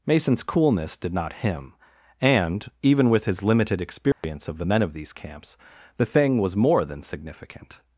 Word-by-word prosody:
Mason's 150 -5 +2
coolness 145 - 0
did 90 - -7
not 80 -3 -4
him, 80 - -5 0.5
and, 105 -8 +2
even 140 -2 +4
with 110 -1 +2
his 95 -1 -3
limited 110 -3 +2
experience 85 - -4
of 85 - -8
the 85 - -7
men 105 +5 +2
of 85 -7 -4
these 75 -1 -11
camps, - - -16 0.4
the 120 - +2
thing 135 0 +2
was 95 -2 -1
more 110 - +3
than 70 0 -12
significant. - - -14
105 Hz, 175 wpm, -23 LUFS, 85-125 Hz, 0.5 s, even